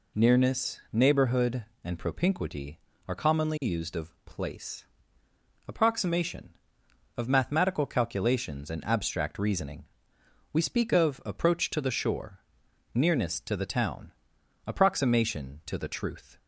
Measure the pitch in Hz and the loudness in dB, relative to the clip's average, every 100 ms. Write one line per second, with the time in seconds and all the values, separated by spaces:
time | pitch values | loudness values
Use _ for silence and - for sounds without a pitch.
0 | _ 104 117 127 127 131 - - _ 110 | _ 4 6 6 4 0 -6 -10 _ 4
1 | 131 139 131 123 123 123 - _ 90 87 | 4 6 4 2 0 -2 -8 _ -6 -2
2 | 85 - 185 185 82 71 69 - _ _ | -4 0 0 0 -4 -4 -8 -12 _ _
3 | - 92 151 156 156 156 120 85 82 85 | -8 0 2 2 0 -2 -2 -2 -2 -6
4 | 78 _ - - 87 76 - - _ _ | -8 _ -16 -6 -6 -6 -12 -14 _ _
5 | _ _ _ _ _ _ - - 226 226 | _ _ _ _ _ _ -16 2 2 2
6 | 180 170 170 - - - _ _ _ _ | 0 0 -2 -8 -14 -20 _ _ _ _
7 | _ - 117 135 127 151 185 180 139 - | _ -6 2 2 2 0 0 0 0 0
8 | 117 98 104 127 - 69 73 82 - 113 | 0 2 2 0 -2 -8 -6 -6 0 -2
9 | - - 76 - 107 90 71 73 - _ | 0 -2 -4 0 0 0 -4 -10 -16 _
10 | _ _ _ _ _ 160 - 240 233 180 | _ _ _ _ _ -2 0 -2 2 2
11 | 160 131 107 - 170 170 - - 131 - | 2 -2 -8 0 0 0 -2 -2 -2 -2
12 | 120 - - - _ _ _ _ _ 117 | -2 -2 -6 -16 _ _ _ _ _ 0
13 | 165 156 - - - 98 95 131 104 - | 2 2 0 -4 -4 -2 0 0 0 -2
14 | 82 _ _ _ _ _ - - 190 190 | -12 _ _ _ _ _ -10 2 2 4
15 | 127 120 110 - 67 73 - 87 78 - | 2 4 2 -2 -8 -12 -8 -6 -6 -4
16 | 82 76 - - | -6 -6 -18 -20